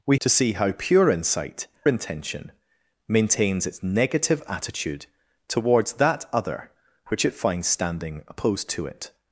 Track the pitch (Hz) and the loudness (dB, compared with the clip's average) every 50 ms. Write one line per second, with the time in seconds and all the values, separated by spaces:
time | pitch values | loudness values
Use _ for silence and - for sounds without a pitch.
0 | _ - 139 131 - 127 - - 135 113 101 98 104 98 98 - - - 185 190 | _ 2 2 4 4 2 2 4 2 2 2 2 0 0 0 -2 0 4 4 6
1 | 190 160 95 85 82 - - 82 73 64 - - - _ _ _ _ 135 127 110 | 6 6 2 2 0 -2 -2 -2 -4 -6 -10 -12 -14 _ _ _ _ 2 2 2
2 | - - 80 78 73 - - 76 76 - - _ _ _ _ _ _ _ _ _ | -4 -6 -8 -8 -8 -8 -10 -10 -12 -14 -18 _ _ _ _ _ _ _ _ _
3 | _ - 110 113 110 107 - - 110 98 95 92 - 90 - - - 92 95 110 | _ 2 4 4 4 4 2 2 2 2 2 -2 -2 -4 -6 -6 -4 0 2 2
4 | 127 - - 156 - - 165 147 - - 95 85 - - - - - 82 71 71 | 2 2 2 -2 2 0 0 -2 -2 -8 -8 -8 -8 -10 -8 -6 -6 -6 -6 -8
5 | - _ _ _ _ _ _ _ _ - - 120 110 123 120 117 104 - - - | -12 _ _ _ _ _ _ _ _ -2 -2 0 4 4 4 4 4 0 0 0
6 | 139 156 156 - - - - 117 104 87 67 - - - _ _ _ _ _ _ | 0 0 0 -2 -8 -2 -2 -2 -2 -2 -8 -8 -10 -16 _ _ _ _ _ _
7 | _ - 110 - - 139 - - - 107 90 87 85 - - - 92 87 85 82 | _ -6 -2 0 0 -2 0 0 0 0 0 0 -2 -2 -2 -2 -2 -4 -2 -4
8 | 82 80 78 73 - - - - - 110 101 - - - - - 80 67 - _ | -6 -8 -8 -10 -14 -16 -10 -2 0 0 0 0 -6 -8 -6 -6 -6 -8 -8 _
9 | - - _ _ _ _ | -16 -18 _ _ _ _